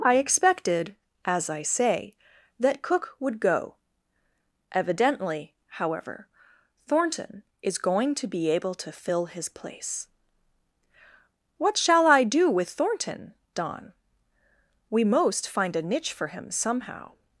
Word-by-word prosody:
I 250 -1 +7
expected, 230 - +3 0.3
as 180 -4 0
I 155 -1 -5
say, 215 +4 +1 0.4
that 270 +3 +2
Cook 365 +6 -1
would 265 -5 -3
go; - - +1 1.0
evidently, 185 - 0
however, 160 -2 -6 0.6
Thornton 305 -10 -1 0.2
is 195 - -1
going 210 +11 +1
to 260 - -4
be 165 -6 -2
able 180 +4 0
to 155 -2 -9
fill 175 +2 -3
his 170 -1 -7
place. - - -8 1.5
What 400 +6 +1
shall 335 -3 +6
I 285 -3 +9
do 315 +10 +4
with 180 - +1
Thornton, 390 - -3 0.2
Don? - - -7 1.0
We 225 +1 +3
most 230 - +3
find 190 -4 -2
a 165 - 0
niche 275 - -3
for - - -5
him - - -13
somehow." 240 +2 -3
220 Hz, 125 wpm, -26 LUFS, 180-290 Hz, 1.5 s, I